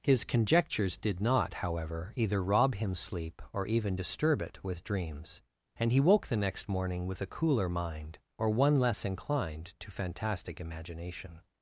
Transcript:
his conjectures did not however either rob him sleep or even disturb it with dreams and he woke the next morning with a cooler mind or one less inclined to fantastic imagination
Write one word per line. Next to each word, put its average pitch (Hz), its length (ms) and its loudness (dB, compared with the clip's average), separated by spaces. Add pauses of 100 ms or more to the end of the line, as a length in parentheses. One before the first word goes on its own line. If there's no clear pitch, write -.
his 131 200 6
conjectures 117 720 2
did 95 240 -2
not 113 340 2
however 82 600 -4
either 101 260 2
rob 107 340 4
him 98 180 0
sleep 82 480 -4 (100)
or 98 140 -2
even 104 320 0
disturb 107 460 0
it - 220 -8
with 92 200 -4
dreams 80 580 -4 (340)
and 117 160 2
he 131 80 6
woke 180 280 4
the 117 80 0
next 101 320 0
morning 92 400 -2
with 92 120 -4
a 98 60 -2
cooler 123 420 0
mind 82 520 -4 (180)
or 110 120 2
one 139 280 4
less 123 260 2
inclined 92 760 -2
to - 100 -12
fantastic 92 720 -4
imagination 82 800 -8 (200)